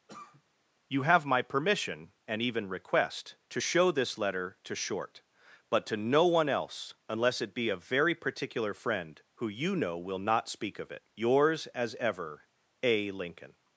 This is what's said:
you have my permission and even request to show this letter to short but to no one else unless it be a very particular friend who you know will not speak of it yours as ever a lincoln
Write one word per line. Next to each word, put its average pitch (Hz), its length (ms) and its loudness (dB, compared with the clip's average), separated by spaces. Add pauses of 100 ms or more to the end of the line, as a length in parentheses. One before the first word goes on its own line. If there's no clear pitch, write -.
(880)
you 135 160 0
have 165 200 6
my 131 160 4
permission 135 720 -2 (160)
and 110 140 -2
even 113 260 -2
request 92 680 -2 (140)
to 120 120 -2
show 175 320 4
this 131 260 0
letter 95 460 -2
to 113 100 -8
short - 480 -6 (480)
but 110 160 2
to 117 100 -4
no 127 300 4
one 165 220 4
else - 460 -4 (140)
unless 117 320 2
it 113 140 -4
be 117 140 -2
a 98 80 0
very 143 400 0
particular 117 580 -4
friend 90 480 -4 (140)
who 120 100 -4
you 135 300 -2
know 92 200 0
will 92 220 -6
not 110 300 0
speak - 320 -8
of 76 100 -8
it - 140 -12 (100)
yours 143 540 2
as 120 280 -4
ever 90 500 -4 (360)
a 107 300 2
lincoln 85 420 -10 (220)